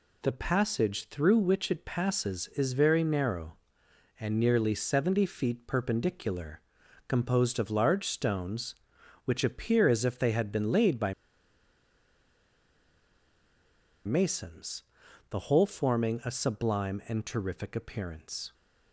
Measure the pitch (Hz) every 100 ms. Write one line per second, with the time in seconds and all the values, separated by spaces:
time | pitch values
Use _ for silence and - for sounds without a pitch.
0 | _ _ 139 127 - 185 208 - 110 101
1 | - - 156 226 180 190 - 160 - -
2 | 190 190 101 92 - - 135 127 151 165
3 | 160 147 135 90 82 - _ _ _ _
4 | _ _ 110 107 120 120 110 104 - 139
5 | 156 190 190 - 120 120 - 131 127 113
6 | 175 180 107 90 80 76 _ _ _ -
7 | - 127 123 123 123 - 104 104 120 196
8 | - - 120 98 90 113 - - _ _
9 | - - - 123 120 - - 226 170 113
10 | 123 - 123 110 104 107 107 170 226 123
11 | 101 95 _ _ _ _ _ _ _ _
12 | _ _ _ _ _ _ _ _ _ _
13 | _ _ _ _ _ _ _ _ _ _
14 | 98 147 190 - 85 80 - - _ _
15 | - - _ 101 - 147 196 - 135 117
16 | 113 117 127 - 131 107 117 101 98 98
17 | - 110 - 120 95 87 101 113 - -
18 | 90 82 - - - _ _ _ _